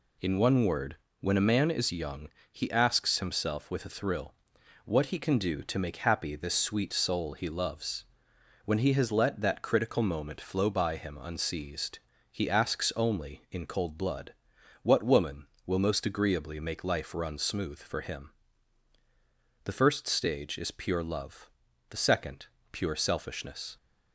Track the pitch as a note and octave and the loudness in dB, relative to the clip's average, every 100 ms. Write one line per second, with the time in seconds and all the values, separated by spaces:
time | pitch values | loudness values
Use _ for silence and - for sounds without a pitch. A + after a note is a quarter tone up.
0 | _ _ F#2 F#2+ A#2+ C3 G#2+ D2 C#2 - | _ _ -2 4 6 6 4 0 -4 -10
1 | _ _ F#2 G2 G2+ A#2+ D#3 E3 - F2 | _ _ 2 4 6 4 2 0 -2 -2
2 | D2+ C#2+ D2+ _ _ - - A#2 A#2+ - | -6 -6 -12 _ _ -6 -2 2 2 2
3 | - - F#2 - D#2+ D2+ - F2+ - - | 0 -2 -2 -2 -2 -4 -4 -6 -6 -6
4 | G2 - - _ _ _ _ - - A2+ | -2 -2 -4 _ _ _ _ -20 2 2
5 | D3 F3 - B2+ F#2 D2 - G2 F2 - | 2 -2 2 2 2 -2 -4 -4 -4 0
6 | A#2 G#2+ D#2 D2+ F2 - - G#2 G2 - | 2 2 0 -6 -2 0 0 -2 -2 -2
7 | - F2 D#2+ - E2+ E2+ F2 D2 - - | 0 0 -2 -6 -6 -2 -4 -4 -8 -10
8 | - _ _ _ _ _ - G#2+ C3+ C#3 | -12 _ _ _ _ _ 0 4 4 4
9 | A#2 G#2+ B2 - G2+ - - A2 A2 - | 4 4 4 2 0 0 2 2 2 0
10 | G#2+ D#2+ D2 D2 - F#2 G#2 F#2+ E2 D#2+ | 0 0 -4 -10 -6 0 2 2 0 -2
11 | E2+ C#2 D2 E2+ - E2+ D2 D2 - - | -8 -10 -8 -4 -4 -4 -8 -8 -8 -10
12 | _ _ _ - E2 G2+ A#2 - - - | _ _ _ -2 2 4 2 0 0 2
13 | A#2 G2+ D2 D2 _ F2+ - - E2+ D#2 | 2 0 -4 -12 _ -8 -4 -2 -2 -2
14 | F#2 C2+ C#2 - _ _ - - A2 B2+ | -4 -4 -10 -18 _ _ -20 -6 4 4
15 | A2+ B2+ D#2+ C#2+ - _ - F#2 G2+ G#2 | 6 4 4 -6 -16 _ -2 2 4 2
16 | G#2+ G2 G2+ F2 D#2 D#2 D#2+ D#2+ F#2 E2+ | 0 2 2 2 -2 -6 -6 -4 -2 -2
17 | - E2+ E2 D2 - G2+ E2+ C#2+ - D2+ | -2 -4 -4 -2 -2 -2 -4 -8 -8 -8
18 | - D2 C2+ _ _ _ _ _ _ _ | -6 -10 -12 _ _ _ _ _ _ _
19 | _ _ _ _ _ _ - - C3+ - | _ _ _ _ _ _ -8 2 2 2
20 | - - F2 C#2+ D2 - E2 - - F2 | -2 0 0 -4 -6 -6 -6 -4 -2 -2
21 | E2 D2+ C#2+ - - _ _ _ _ - | 0 -6 -8 -16 -20 _ _ _ _ 0
22 | - A2+ D2 C#2 - _ _ - E2+ D2+ | 2 2 0 -14 -18 _ _ -6 -4 0
23 | - E2+ - - - - - - _ _ | 0 0 -4 -10 -10 -12 -12 -14 _ _
24 | _ | _